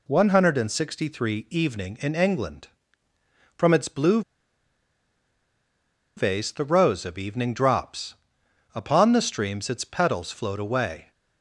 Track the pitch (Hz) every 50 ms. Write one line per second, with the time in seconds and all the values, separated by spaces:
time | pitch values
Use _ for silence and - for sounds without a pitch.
0 | _ - 135 165 202 214 190 190 185 175 147 127 110 110 - - 156 147 - -
1 | 160 147 - - 123 110 107 107 110 _ - 165 165 151 117 104 92 92 107 -
2 | - 143 156 165 180 196 190 139 101 78 73 73 - _ _ _ _ _ _ _
3 | _ _ _ _ _ _ _ _ _ _ _ - - 170 165 156 131 - _ 139
4 | 139 170 214 226 202 _ _ _ _ _ _ _ _ _ _ _ _ _ _ _
5 | _ _ _ _ _ _ _ _ _ _ _ _ _ _ _ _ _ _ _ _
6 | _ _ _ - - 101 95 101 110 - - - 147 135 165 185 185 143 101 87
7 | - 92 85 98 98 104 98 123 120 123 117 - 135 135 120 92 - - - -
8 | - - - _ _ _ _ _ _ _ _ _ _ _ _ 117 104 - 139 170
9 | 208 226 240 240 220 - - - 107 98 101 104 - - 123 - - _ - -
10 | 180 165 123 87 87 - - - 117 101 98 101 104 104 123 131 120 90 80 -
11 | - _ _ _ _ _ _ _